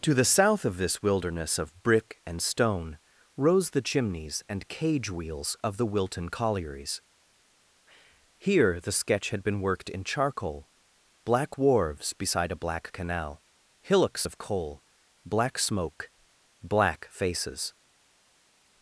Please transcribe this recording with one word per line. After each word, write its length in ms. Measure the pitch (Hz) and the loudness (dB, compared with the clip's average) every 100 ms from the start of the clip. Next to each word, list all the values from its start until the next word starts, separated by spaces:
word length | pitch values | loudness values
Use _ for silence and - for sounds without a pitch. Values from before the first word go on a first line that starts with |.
To 140 | - | 2
the 100 | 131 | 4
south 400 | 120 - 202 208 | 6 6 6 4
of 120 | 123 90 | 0 0
this 260 | 90 - | -2 0
wilderness 560 | 104 98 87 85 80 - | 2 2 0 -4 -2 -2
of 200 | 78 - | -4 -4
brick 400 | 117 110 - - | 4 4 2 -16
and 160 | - 85 | -10 -4
stone 560 | - - 117 95 82 76 _ _ _ - | -4 2 2 0 -4 -12 _ _ _ 0
rose 320 | 143 190 175 | 4 4 2
the 140 | 143 | -2
chimneys 600 | 117 143 113 85 78 - - | 0 0 0 -4 -6 -10 -6
and 180 | 101 - | -8 -8
cage 440 | - 160 147 101 | -4 -2 -2 -4
wheels 440 | 85 80 73 73 - | -6 -6 -6 -6 -4
of 140 | 110 101 | -6 -2
the 80 | |
Wilton 440 | 117 101 95 - 87 | 0 0 -2 -4 -6
collieries. 760 | - 113 101 78 69 71 - _ _ _ _ _ _ _ _ _ - _ _ _ _ | -2 -2 -2 -4 -10 -8 -10 _ _ _ _ _ _ _ _ _ -20 _ _ _ _
Here 420 | - 190 107 87 | 2 6 6 2
the 120 | 104 | -2
sketch 360 | - - 104 - | -4 0 0 0
had 160 | 107 | -4
been 160 | 104 101 | -2 0
worked 300 | 95 92 - | 0 -2 -4
in 140 | 95 | -10
charcoal, 680 | 95 - 139 - 87 73 - _ _ _ _ _ - | -6 -2 -2 -2 -8 -8 -14 _ _ _ _ _ 0
black 320 | 120 147 - | 0 0 2
wharves 560 | 139 120 80 73 - | 4 4 2 -4 -10
beside 360 | - 92 90 85 | -4 -2 0 -2
a 120 | 85 | -4
black 320 | 85 82 - | -4 -6 -8
canal, 480 | - 87 87 76 71 _ _ _ _ | -8 -4 -4 -6 -10 _ _ _ _
hillocks 440 | - 190 127 - | 2 4 4 0
of 140 | 87 - | -6 -8
coal, 460 | - 101 78 73 _ _ _ _ 90 | -6 -4 -4 -10 _ _ _ _ -2
black 320 | 104 127 - | 0 0 0
smoke, 540 | - 101 80 _ - _ _ _ _ _ | -2 0 -2 _ -18 _ _ _ _ _
black 460 | 87 104 95 80 - | 0 4 4 2 -14
faces. 640 | - 92 85 - - - _ _ _ _ _ _ _ _ _ _ _ | -4 -2 -2 -6 -8 -10 _ _ _ _ _ _ _ _ _ _ _